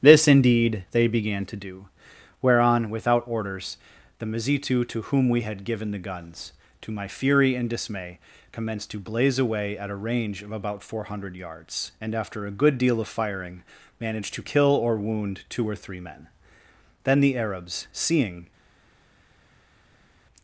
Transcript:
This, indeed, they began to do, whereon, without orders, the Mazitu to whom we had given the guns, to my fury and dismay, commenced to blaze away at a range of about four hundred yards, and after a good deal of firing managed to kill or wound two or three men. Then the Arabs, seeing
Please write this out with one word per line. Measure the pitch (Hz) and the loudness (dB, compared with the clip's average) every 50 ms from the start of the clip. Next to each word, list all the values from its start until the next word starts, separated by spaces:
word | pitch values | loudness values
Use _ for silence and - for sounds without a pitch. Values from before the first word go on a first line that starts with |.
| - | 12
This, | 143 156 147 - | 12 10 10 10
indeed, | 151 139 139 127 123 120 117 117 117 110 101 92 _ - | 8 8 8 8 6 6 4 2 0 0 -4 -8 _ 2
they | 117 120 | 2 2
began | 113 107 117 104 107 101 101 98 | 4 2 0 -2 -2 -2 -4 -4
to | - - | -6 -8
do, | 101 101 95 92 95 101 - _ _ - - - - - _ _ _ | -10 -10 -12 -12 -14 -18 -20 _ _ -20 -20 -20 -20 -20 _ _ _
whereon, | - 127 123 120 120 120 120 120 117 104 | 2 4 4 6 6 4 2 2 0 -2
without | 110 110 - 120 120 120 - | -6 -2 2 2 2 2 2
orders, | 123 117 110 101 98 95 92 - - - _ _ - - - _ _ _ | -2 -4 -4 -2 -4 -6 -8 -10 -12 -14 _ _ -20 -20 -20 _ _ _
the | _ 117 | _ -8
Mazitu | 110 110 117 107 131 143 139 - - 131 123 120 | -6 -4 -4 0 0 -2 -2 0 0 0 0 0
to | - - 113 107 | -2 -4 -8 -4
whom | - - 135 131 123 | 0 2 4 4 4
we | 120 120 | 2 0
had | 117 110 104 98 98 | -2 -4 -8 -6 -4
given | 120 117 101 110 107 | -6 -4 -4 -4 -6
the | 101 101 | -6 -6
guns, | 87 101 92 87 85 85 85 - - - - _ _ _ _ _ | -6 -8 -8 -8 -10 -14 -16 -16 -18 -18 -18 _ _ _ _ _
to | - - | -12 -10
my | 110 104 101 | -8 -8 -8
fury | 98 - - 131 135 143 139 135 131 127 | -10 -8 -2 2 4 4 6 4 4 2
and | 123 120 113 | 0 -2 -2
dismay, | 117 113 - - 104 98 90 90 87 - _ - - - _ _ - | -4 -6 -6 -8 -8 -8 -8 -10 -14 -18 _ -20 -20 -20 _ _ -8
commenced | 117 113 110 110 104 - - | -6 -6 -4 -4 -6 -8 -8
to | - 104 | -10 -10
blaze | 95 113 110 117 131 139 127 131 | -8 -4 0 2 2 2 2 2
away | 131 113 110 107 104 101 101 | 0 0 0 -2 -2 -4 -6
at | 98 101 101 | -6 -8 -8
a | 101 | -8
range | 101 104 113 120 120 113 104 101 95 | -6 -4 -2 -2 -2 -2 -4 -6 -10
of | 101 104 110 | -10 -10 -10
about | 107 101 104 104 101 - | -6 -6 -6 -8 -8 -10
four | - - 110 104 | -10 -8 -8 -8
hundred | - 104 104 98 95 90 | -8 -8 -10 -8 -10 -12
yards, | 90 90 85 80 87 82 - - - - - _ _ | -12 -12 -12 -14 -14 -14 -12 -10 -10 -10 -10 _ _
and | 110 110 110 | -8 -4 -4
after | 113 104 - - 110 101 | -4 -6 -6 -8 -8 -8
a | 101 | -8
good | 104 101 139 151 139 120 | -2 4 4 4 4 4
deal | 127 127 120 113 | 0 2 2 0
of | 107 - | -4 -6
firing | - - 110 104 98 95 90 87 90 90 - _ - - - - _ _ | -4 -4 -4 -4 -4 -6 -8 -10 -12 -16 -20 _ -20 -20 -20 -20 _ _
managed | 117 113 110 110 104 - - | -6 -6 -6 -6 -8 -8 -10
to | - | -10
kill | 104 - - 147 143 143 143 | -12 0 2 4 4 4 4
or | 127 117 120 113 | 2 2 0 0
wound | 107 101 110 110 110 104 101 95 - - _ | 0 -2 -2 -2 -2 -4 -4 -6 -8 -12 _
two | - - 113 | -4 -4 -2
or | 107 104 | -2 -4
three | 98 - - 95 92 | -8 -10 -14 -12 -12
men. | 87 82 76 78 78 _ _ _ _ _ _ _ _ _ _ _ _ _ _ _ _ | -12 -14 -16 -18 -20 _ _ _ _ _ _ _ _ _ _ _ _ _ _ _ _
Then | 131 135 143 | 2 4 6
the | 139 139 131 | 4 4 2
Arabs, | 123 113 107 98 90 87 87 - - - - | 0 -4 -4 -4 -8 -8 -10 -12 -12 -12 -12
seeing | - - - - 170 160 120 95 87 87 87 - _ _ _ _ _ _ _ _ _ _ _ _ _ _ _ _ _ _ _ _ _ _ _ _ _ _ _ _ _ _ _ _ _ _ _ _ _ _ | -10 -6 -2 0 2 2 2 0 -4 -12 -16 -18 _ _ _ _ _ _ _ _ _ _ _ _ _ _ _ _ _ _ _ _ _ _ _ _ _ _ _ _ _ _ _ _ _ _ _ _ _ _